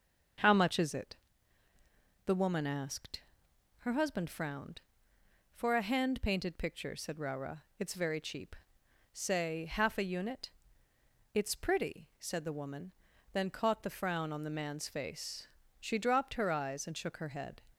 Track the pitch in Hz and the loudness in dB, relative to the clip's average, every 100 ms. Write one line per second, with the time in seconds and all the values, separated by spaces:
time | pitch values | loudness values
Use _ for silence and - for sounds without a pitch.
0 | _ _ _ - 208 202 175 - 156 135 | _ _ _ 6 8 10 8 4 2 0
1 | - - _ _ _ _ _ _ _ _ | -6 -16 _ _ _ _ _ _ _ _
2 | _ _ - 185 185 170 143 143 139 - | _ _ 0 2 4 2 0 -2 -4 -8
3 | - - - _ _ _ _ _ 240 220 | -10 -14 -16 _ _ _ _ _ -2 0
4 | 311 208 170 - 156 143 107 - _ _ | 0 0 -4 -4 -4 -4 -10 -14 _ _
5 | _ _ _ _ _ - 233 233 202 262 | _ _ _ _ _ -2 2 2 4 2
6 | 262 262 214 190 180 - 170 - 139 - | 2 2 2 2 0 -2 -6 -4 -8 -6
7 | - 156 143 135 135 156 _ _ 190 185 | -8 -4 -4 -4 -6 -8 _ _ -6 -2
8 | 165 156 - 143 - - - _ _ _ | 0 0 -4 -8 -10 -14 -18 _ _ _
9 | _ - - 185 165 165 160 - 214 - | _ -8 0 0 0 -2 -4 2 2 2
10 | 190 180 202 262 - - _ _ _ _ | -2 -2 -2 -6 -10 -14 _ _ _ _
11 | _ _ _ 208 202 - - 381 151 - | _ _ _ 0 0 -2 2 2 2 -4
12 | 160 _ - 175 156 147 143 143 185 - | -18 _ -4 -4 -2 -4 -6 -6 -10 -16
13 | _ - - 196 190 - 226 214 185 - | _ -20 -4 -2 -2 2 2 2 -2 -2
14 | 185 170 156 151 151 156 147 147 - 151 | 0 0 0 -2 -2 -2 -4 -6 -6 -4
15 | 110 - - - - - - _ - 220 | -4 -6 -8 -10 -14 -20 -20 _ -2 0
16 | 240 254 262 - 196 156 139 139 - 160 | 4 2 2 0 2 2 0 -4 -6 -4
17 | 170 - 156 135 135 - - | -6 -6 -8 -6 -8 -10 -20